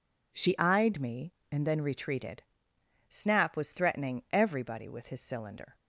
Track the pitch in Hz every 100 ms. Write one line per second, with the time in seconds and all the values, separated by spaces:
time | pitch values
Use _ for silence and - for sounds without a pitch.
0 | _ _ _ - - - 175 196 226 180
1 | 127 120 156 _ _ 147 147 156 143 131
2 | - 131 104 - _ _ _ _ _ _
3 | _ - 208 208 160 - 143 - 180 -
4 | 139 123 _ 196 220 143 120 113 139 117
5 | - 131 - 131 104 101 - _